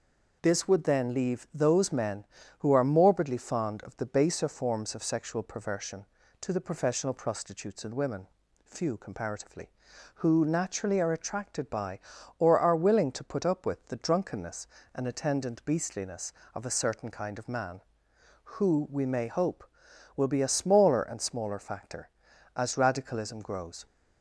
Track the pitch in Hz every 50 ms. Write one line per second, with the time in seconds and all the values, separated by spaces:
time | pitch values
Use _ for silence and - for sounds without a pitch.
0 | _ _ _ _ _ _ _ _ - 165 175 170 - - 190 180 156 - 143 135
1 | 123 123 123 135 127 123 123 120 - _ - 143 151 151 165 185 196 - 156 127
2 | 110 104 98 101 101 _ _ - - - - _ - 143 139 131 123 139 151 160
3 | 180 202 190 - 156 135 127 120 - - 139 117 110 107 107 107 - - - -
4 | 123 123 - 135 147 175 - - 165 143 - - 131 123 113 107 107 - - 110
5 | - - - 120 - - - 117 104 - - 110 98 110 101 98 - - - 98
6 | 101 _ _ _ _ _ _ _ - - 180 185 - - 170 - - 127 120 -
7 | - 135 127 - - 120 107 - - - 95 - - 104 - - - 107 113 131
8 | 143 135 110 92 95 _ _ _ _ _ _ _ _ _ - - 185 151 113 -
9 | - - 95 - 117 110 107 - - - - - - _ _ _ _ _ - -
10 | - - _ - - 165 160 165 156 151 160 170 185 190 - - - 208 196 190
11 | 170 165 165 160 - - - 202 202 _ - - 139 - - 107 101 92 95 -
12 | _ - - - - - _ _ 165 165 165 - - 170 170 160 165 196 220 220
13 | 170 131 - - 139 _ - 143 - 170 185 - - 107 87 _ _ - 127 117
14 | - - 165 185 190 - - 107 87 85 - - - _ - - - _ _ -
15 | 127 123 120 - - 151 139 139 131 123 117 - _ - 151 170 - - - 101
16 | 95 92 87 - - - _ - - - _ 139 123 127 - - - 117 113 -
17 | - 113 - - 107 104 104 113 110 - 123 120 104 90 87 95 _ _ _ _
18 | _ _ _ _ _ _ _ _ _ - - - 208 190 160 147 147 - 139 143
19 | 135 131 127 123 117 117 - 180 180 156 - _ - _ _ _ _ - - -
20 | - - _ - 135 131 143 139 135 131 - - - 180 196 208 202 175 135 107
21 | - - 120 110 - - - 123 110 104 101 98 - - 107 95 - _ - 80
22 | 78 _ _ _ _ _ - _ _ _ _ - 123 120 - 135 131 131 131 139
23 | - - 123 113 107 104 117 110 101 - 104 92 87 82 - - - _ _ _
24 | _ _ _ _